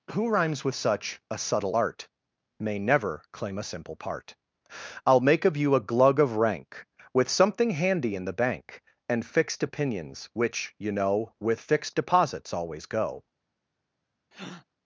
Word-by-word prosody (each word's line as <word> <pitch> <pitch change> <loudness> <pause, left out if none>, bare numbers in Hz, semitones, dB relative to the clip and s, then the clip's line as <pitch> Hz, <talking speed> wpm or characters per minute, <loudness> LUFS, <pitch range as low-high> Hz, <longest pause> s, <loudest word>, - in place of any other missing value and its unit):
"Who 220 +4 0
rhymes 165 - +1
with 135 - -1
such - - -2
a - - -5
subtle - - -1
art - - -1 0.5
May 105 -1 -3
never 100 - +1
claim 100 -1 -7
a 105 - -5
simple 80 -6 -10
part. - - -9 0.7
I'll 130 -1 +8
make 150 +7 +4
of 185 -6 +4
you 145 -1 +2
a - - +5
Glug 130 +5 +4
of 130 -8 +4
rank, 105 - -1 0.3
With 130 -1 +4
something 210 +5 +4
handy 170 - 0
in 90 -1 -7
the 95 - -5
bank, - - -3 0.3
And 120 -2 0
fixed 160 -1 0
opinions, 120 - -5
which, - - -2
you 105 +1 -5
know, 100 +3 -1
With 115 +2 -1
fixed 150 -1 -1
deposits 170 -2 +1
always 85 -1 -6
go. - - -4
125 Hz, 155 wpm, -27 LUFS, 105-155 Hz, 0.7 s, I'll